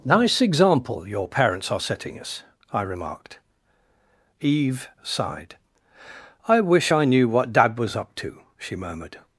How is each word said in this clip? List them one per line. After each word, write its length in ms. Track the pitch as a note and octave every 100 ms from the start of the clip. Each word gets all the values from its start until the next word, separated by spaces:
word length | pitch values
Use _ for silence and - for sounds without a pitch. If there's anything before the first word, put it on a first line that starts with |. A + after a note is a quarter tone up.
"Nice 380 | B2+ F#3+ A#3+ -
example 680 | B3 D3+ F#3+ D3 B2+ G2 F2+
your 200 | G2+ F#2
parents 440 | C3+ A#2+ F#2 -
are 80 | F#2+
setting 400 | - G#2+ - -
us!" 240 | - - - _ _
I 80 | A2
remarked. 580 | G2 F2+ D#2+ - - - _ _ _ _ _ _ _ _ _ _
Eve 500 | D3 D3+ C3+ C3 - _
sighed. 520 | - - G2 D2+ D#2+ - _ _ _ _ - - - _ -
"I 120 | A3+
wish 320 | F#3 F3 -
I 140 | D#3
knew 240 | C#3+ C3 B2
what 240 | A#2 B2+
dad 260 | A2+ A#2 A2+
was 180 | A2+ A2
up 200 | - -
to!" 260 | - - _ _
she 180 | - F2+
murmured. 440 | F2+ E2 D#2 - _